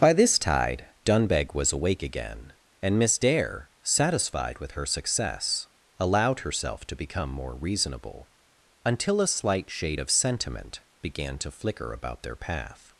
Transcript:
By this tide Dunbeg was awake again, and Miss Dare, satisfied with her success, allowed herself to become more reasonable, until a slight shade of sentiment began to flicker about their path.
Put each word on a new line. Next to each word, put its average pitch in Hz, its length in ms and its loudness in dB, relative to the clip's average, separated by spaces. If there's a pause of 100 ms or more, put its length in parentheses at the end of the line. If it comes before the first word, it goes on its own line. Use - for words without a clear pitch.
By 160 120 8
this 208 260 6
tide 64 480 2 (180)
Dunbeg 90 480 4
was 71 180 0
awake 87 300 0
again, 58 520 -8 (280)
and 98 160 2
Miss 113 220 4
Dare, - 520 0 (140)
satisfied 127 760 0
with 71 120 -8
her 71 140 -4
success, - 840 -2 (320)
allowed 104 400 4
herself 67 460 -6
to - 100 -8
become 71 340 -4
more 65 240 -6
reasonable, 67 760 -4 (560)
until 196 340 2
a 196 80 4
slight 98 420 0
shade 78 300 -4
of 71 140 -4
sentiment - 720 -2 (180)
began 71 380 -6
to - 120 -8
flicker 64 440 -6
about 58 300 -10
their 58 120 -8
path. - 640 -8